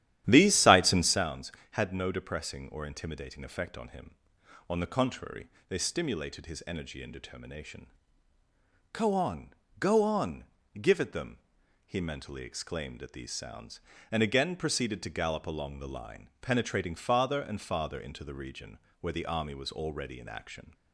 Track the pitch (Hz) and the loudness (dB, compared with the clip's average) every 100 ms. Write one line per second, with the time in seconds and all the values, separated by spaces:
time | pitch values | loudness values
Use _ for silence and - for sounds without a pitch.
0 | _ _ - 127 202 - - 92 90 92 | _ _ 8 10 10 8 10 10 10 4
1 | 82 104 82 67 - - - - 101 92 | 4 2 0 -4 -12 -16 -8 -4 -2 0
2 | 92 92 - 85 - 67 65 65 73 76 | -2 -2 -4 -6 -6 -10 -10 -8 -8 -8
3 | 82 73 67 71 65 - 87 - 60 64 | -8 -8 -10 -12 -10 -6 -6 -8 -14 -14
4 | - _ _ _ - - - 87 87 - | -18 _ _ _ -20 -20 -4 -2 0 0
5 | 127 - - - - _ _ 95 - - | 0 -2 -10 -12 -14 _ _ -2 -2 0
6 | 165 87 71 - 78 78 - 85 69 67 | 0 -2 -4 -8 -10 -10 -6 -8 -8 -12
7 | 64 67 - 64 62 73 76 - - - | -12 -12 -14 -16 -12 -12 -12 -16 -18 -20
8 | _ _ _ _ _ _ _ _ _ - | _ _ _ _ _ _ _ _ _ 0
9 | 220 190 160 78 - - _ - 175 220 | 2 2 0 -2 -10 -20 _ -2 4 6
10 | 214 214 110 67 - _ _ 104 123 190 | 6 2 0 -4 -14 _ _ 0 4 4
11 | 123 - 62 55 _ _ _ _ _ 101 | 2 -2 -6 -12 _ _ _ _ _ -4
12 | 82 71 - 67 64 - - 85 69 60 | -2 -4 -8 -10 -8 -10 -6 -6 -6 -10
13 | 65 65 60 - 62 55 - - - - | -12 -12 -8 -8 -8 -12 -14 -18 -20 -20
14 | - 110 110 127 160 180 156 - 120 98 | -2 2 4 4 2 0 -2 0 -2 -2
15 | 87 80 82 80 - 78 71 69 67 64 | -4 -2 0 -2 -4 -4 -6 -6 -8 -8
16 | 55 53 - _ - 123 113 104 87 82 | -10 -16 -20 _ 0 0 0 -2 -2 -4
17 | - 123 131 143 - 104 - 85 76 69 | 2 2 4 0 -2 -8 -2 -2 -2 -4
18 | 65 73 71 69 67 - 52 52 _ _ | -10 -10 -10 -8 -10 -10 -16 -18 _ _
19 | 85 82 73 82 73 69 65 - 78 71 | -4 -2 -2 -2 -2 -6 -8 -4 -4 -4
20 | 67 64 57 55 - - - - _ | -8 -10 -10 -12 -12 -16 -18 -20 _